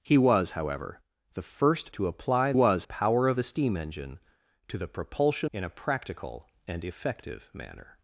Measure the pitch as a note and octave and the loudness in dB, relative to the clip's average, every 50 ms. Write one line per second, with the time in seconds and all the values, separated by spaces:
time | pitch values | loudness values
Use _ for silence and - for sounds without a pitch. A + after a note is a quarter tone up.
0 | _ - D3+ C#3 B2+ B2+ A2+ F#2+ F#2 - - E2+ D#2 D2 C#2+ C#2+ C#2 - - - | _ 6 6 6 8 6 6 4 2 0 -4 -4 -4 -4 -4 -6 -8 -10 -12 -16
1 | _ _ _ _ _ _ _ F#2+ F2 - - - C#3 D3 E3 D#3+ - - - - | _ _ _ _ _ _ _ -12 -12 -12 -4 2 2 2 2 2 -6 -12 -6 -4
2 | G2 F2 E2+ - - - B2+ B2 C3 C#3 C3+ C3 B2 A2 F#2+ F2 - _ - - | -4 -4 -4 -4 -2 0 2 2 2 2 4 6 6 6 6 2 -2 _ -6 0
3 | G#2 G#2+ A2+ B2 B2+ C3 B2+ B2 B2 - - D#3+ C#3+ B2 G2 E2+ D#2 D#2 D#2+ D#2+ | 2 2 2 4 2 2 0 0 -2 -4 -2 0 0 0 0 -2 -4 -6 -8 -10
4 | C#2 C#2 C2+ - _ _ _ _ _ _ _ _ _ - - G2 F2+ E2 - F#2 | -10 -10 -12 -16 _ _ _ _ _ _ _ _ _ -12 -8 -8 -8 -8 -6 -10
5 | F2 _ - - C#3+ D3 D3 - - D3+ - G2+ F2+ E2 _ - - - C3+ B2+ | -10 _ -2 2 2 2 2 0 -6 -6 -4 -6 -8 -8 _ -6 -4 -4 -4 -2
6 | - - F2+ - - C2 A#1 A1+ - _ _ _ _ - E2+ F2 F2 F2+ - - | -4 -10 -10 -10 -10 -10 -10 -12 -16 _ _ _ _ -8 -8 -6 -6 -8 -10 -6
7 | - C#3 B2 - - - A#1 G1+ - _ - - - G1+ - - - - - _ | -6 -6 -6 -6 -10 -12 -14 -14 -14 _ -8 -8 -8 -8 -8 -16 -18 -20 -20 _